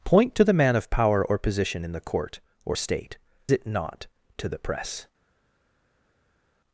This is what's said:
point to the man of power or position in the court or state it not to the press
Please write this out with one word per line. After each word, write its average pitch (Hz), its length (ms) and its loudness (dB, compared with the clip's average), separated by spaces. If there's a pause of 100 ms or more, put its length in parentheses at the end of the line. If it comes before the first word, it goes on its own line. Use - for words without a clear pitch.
point 233 320 4
to 220 80 6
the 202 100 6
man 135 220 4
of 110 140 -2
power 107 360 2
or 104 120 0
position 98 480 -4
in 85 60 -8
the 82 100 -6
court - 380 -6 (260)
or 78 120 -4
state - 420 -6 (340)
it - 140 0
not 104 420 -6 (300)
to - 100 -8
the - 120 -8
press - 480 -8 (1700)